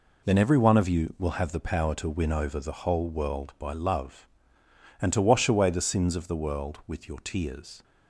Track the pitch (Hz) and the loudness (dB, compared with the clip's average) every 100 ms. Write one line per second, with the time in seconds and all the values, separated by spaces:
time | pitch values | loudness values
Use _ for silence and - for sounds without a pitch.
0 | _ _ - 95 107 147 113 110 92 85 | _ _ 2 4 6 6 8 6 4 0
1 | 80 - 90 - 85 82 - 87 80 76 | 0 -2 -4 -2 -4 -4 -4 -2 0 -2
2 | 80 78 78 78 73 73 69 - 87 85 | -4 -2 -2 0 -2 -6 -8 -6 -2 -2
3 | 85 80 71 69 69 _ 71 78 87 85 | -2 -4 -4 -6 -10 _ -10 -4 -2 -2
4 | 67 - _ _ _ _ _ _ - _ | -6 -16 _ _ _ _ _ _ -20 _
5 | 95 110 98 123 - 104 95 87 - 101 | -2 2 4 4 4 2 2 0 -2 0
6 | 90 85 78 82 76 73 71 78 - 78 | 0 -2 -6 -6 -4 -6 -8 -12 -12 -12
7 | - 71 - 95 73 67 - - _ _ | -12 -14 -8 -6 -6 -8 -16 -20 _ _